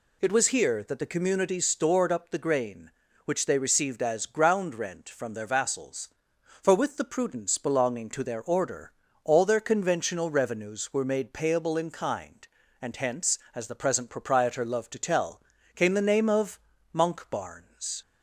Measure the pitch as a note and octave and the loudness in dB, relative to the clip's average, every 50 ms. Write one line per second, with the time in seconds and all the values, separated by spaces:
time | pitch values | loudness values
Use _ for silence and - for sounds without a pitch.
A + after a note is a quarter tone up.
0 | _ _ _ _ - F3+ F#3+ A#3 - - C4 C4 G3+ C3+ A#2 G#2+ G#2 - C#3+ - | _ _ _ _ 0 2 4 4 4 4 4 2 2 2 2 -2 -4 -6 -6 -6
1 | D3+ - - F3 F3+ F#3 G3 F#3+ F#3 E3 F#3 F3+ - - - _ D#3+ D#3 F3+ F#3 | -6 -4 -4 -2 0 0 0 0 0 -2 -2 -2 -2 -4 -2 _ 2 2 4 4
2 | F3+ E3+ E3+ E3+ - _ - D#3 - D#3+ D#3 C3+ A#2+ G#2 F#2 F#2 - - _ _ | 4 2 0 -4 -4 _ -8 -4 0 0 0 0 0 -6 -10 -16 -20 -20 _ _
3 | _ _ _ _ _ - D3 - - - C#3+ C#3 C3+ B2 - - D3+ C3+ B2 G#2+ | _ _ _ _ _ -4 -2 -2 2 2 2 2 2 2 2 2 0 -2 -2 -2
4 | B2 A#2 A2+ A2 - - - D3 D#3 E3 F#3 G3 F#3+ E3 A#2 G#2+ A2 F#2+ F2 D#2 | -4 -4 -2 -4 -8 -8 0 4 4 4 4 2 -2 -6 -6 -8 -8 -8 -8 -14
5 | - - - - B2+ A2+ G#2+ A2 A2 G#2 C3 C3+ B2+ - - - D2+ C2 - - | -18 -20 -12 -10 -10 -10 -8 -8 -4 -2 0 0 0 -2 -6 -8 -10 -16 -14 -16
6 | - - _ _ _ _ _ _ _ _ - - - G3 F#3+ F#3 C#4 D4 - - | -16 -16 _ _ _ _ _ _ _ _ -20 0 4 4 6 6 4 -2 -2 -6
7 | B3 _ - - B3 G#3 - A#2 G2+ - - - - D3 C#3 C3 B2 B2+ B2 A#2 | -6 _ -2 -4 -4 -4 -6 -6 -4 -4 -4 -2 0 0 2 4 2 2 0 -4
8 | A2+ A2 - C3+ B2+ B2 A#2 A2+ - - E3+ F#3 F3 B2+ G2 D#2 D2+ - _ _ | -10 -10 -8 -6 -6 -4 -6 -6 -2 0 0 0 0 -2 -6 -14 -14 -18 _ _
9 | _ _ _ _ _ - D3+ E3 F#3+ F#3+ A3 A3 - - A3+ G#3 F#3+ F3+ F3 E3+ | _ _ _ _ _ 4 6 6 6 6 2 0 2 0 0 2 2 0 0 0
10 | - - F3+ E3+ E3 E3 D3 C#3+ C3 A#2 A#2+ G#2+ G#2+ G#2 G#2+ G#2 - - - C#3 | 0 -4 -2 -2 -4 2 2 2 2 2 -2 -8 -8 -12 -10 -10 -12 -4 -2 -2
11 | C3+ C3 C3+ C3+ C3 - - - D#3+ D#3+ E3 E3+ D#3+ E3 D#3+ D#3+ D#3+ E3 - - | 0 0 -2 -2 -4 -6 -8 -4 -2 0 0 0 0 -2 -2 -2 -4 -6 -8 -6
12 | E3+ C#3+ A#2+ G2 D#2 D2 - _ - _ _ _ _ _ _ _ C3 B2+ A#2 - | -4 -4 -4 -4 -8 -16 -20 _ -20 _ _ _ _ _ _ _ -10 -10 -6 -4
13 | C#3 B2 A#2 E3 - - - - - - _ B2 A2 - A#2+ _ - C#3 C3+ - | -4 -4 -4 -4 -2 -2 -2 -4 -6 -12 _ -12 -10 -10 -10 _ 0 0 0 0
14 | B2 - - - - - C3+ B2+ B2 B2 - C3 A#2+ A#2 B2 A#2+ A2+ - - C3+ | -4 -6 -10 -10 -2 2 4 4 4 2 0 -4 -4 -2 -4 -4 -6 -8 -12 -10
15 | - - E3+ C#3 F#2+ E2 - _ _ _ _ _ _ _ _ - F3 F3+ F#3+ G#3 | -4 0 0 0 0 -2 -8 _ _ _ _ _ _ _ _ 2 2 4 4 2
16 | G3+ G3+ G#3 A3 A3 A3 G#3 G#3+ G#3+ F#3+ - _ _ _ _ _ _ _ - D#3+ | 2 4 4 4 4 4 2 2 2 0 -6 _ _ _ _ _ _ _ 2 2
17 | E3 F3 E3+ - - _ - G#2 F#2+ F2 E2+ E2+ E2+ _ _ _ - - - - | 2 2 2 -6 -10 _ -8 -8 -8 -10 -14 -18 -20 _ _ _ -10 -10 -10 -10
18 | _ _ _ _ | _ _ _ _